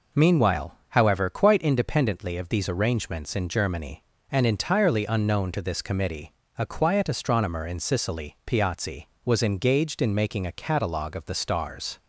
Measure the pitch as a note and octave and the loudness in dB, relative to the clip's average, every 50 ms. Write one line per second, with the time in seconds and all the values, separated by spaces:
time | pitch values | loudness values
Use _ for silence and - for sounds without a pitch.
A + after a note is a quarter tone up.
0 | _ _ _ C#3 D3+ F3 F3+ D3+ A#2 G2 F2+ D2+ D2 - - _ _ _ - B2 | _ _ _ 4 4 6 6 6 4 4 2 0 -4 -8 -12 _ _ _ 2 4
1 | A2+ G#2+ G2 F2+ G2 F#2 _ - - G#3 G#3+ G3 - D#3 C#3 A#2+ A#2 - - D#3 | 6 6 4 2 0 -2 _ 4 4 4 4 4 2 2 2 2 0 2 2 2
2 | C#3 A2+ F#2 - - F#2 F2 F2 F2+ - A2+ G#2 F#2 - F2+ F2+ G#2 A#2 B2 A2 | 2 2 0 -4 -6 -6 -6 -6 -4 -2 -2 -2 0 -2 0 0 2 2 2 0
3 | - - F#2 D#2+ D2+ - - G2+ F#2 F2 - A#2 G#2 F#2+ F2+ E2 D#2 C#2 D2 - | -2 -4 -8 -8 -8 -6 -4 -4 -4 0 0 0 0 0 0 -4 -6 -8 -12 -14
4 | _ _ _ _ _ _ - C3+ B2 A#2 G#2+ - - - F3+ G#3+ G#3+ F3 A#2+ G#2+ | _ _ _ _ _ _ 0 2 2 2 2 0 -2 0 2 2 4 2 2 0
5 | G#2 - A2+ G#2+ G#2 G#2 G#2 G2+ F#2+ F#2 - - F2 F#2 E2+ - - - G2+ F#2+ | 0 0 0 0 2 2 2 2 0 -2 -4 -4 -4 -4 -6 -6 -4 -4 -2 -2
6 | G2 F2 D#2+ D2+ D#2 - _ _ _ _ _ - A2+ - - - D#3 E3 F#3+ G3+ | -2 -2 -4 -8 -12 -14 _ _ _ _ _ -6 -6 -6 -2 0 0 2 2 0
7 | F#3+ - C3 - - - A#2+ A#2 G#2+ F2 E2+ D#2+ D#2+ E2 F2+ F2 - - C#3 A#2+ | 0 -2 -4 -4 -2 0 2 2 2 0 -2 -6 -6 -6 -6 -6 -2 -2 -2 -2
8 | - - E2+ D#2+ D2+ D2 _ _ _ - B2+ A2 G2+ F#2 E2+ - - - - C2+ | -2 -4 -6 -6 -8 -10 _ _ _ -2 0 2 2 0 -2 -4 -8 -10 -10 -12
9 | - _ _ _ _ B2 A#2+ G#2 A#2+ G#2 G2+ F#2 - B2 C3+ C#3+ E3 D3+ - - | -16 _ _ _ _ 0 2 2 2 0 0 0 2 2 2 2 0 -2 -2 -2
10 | C3+ A2 G2+ G#2 G#2+ G#2+ - G#2 F#2 F2 - - - - D#3 D3 A2 E2+ E2 D#2 | 0 0 2 0 -2 -2 -2 -4 -6 -6 -8 -10 -4 -2 -2 0 0 -2 -2 -4
11 | D#2 D#2 D#2 F2+ - - F2+ - - - G2 E2+ D#2 D2 D2 D2 - - - - | -4 -4 -8 -8 -8 -6 -6 -6 -2 -2 -2 -2 -2 -6 -10 -10 -10 -12 -12 -12
12 | _ | _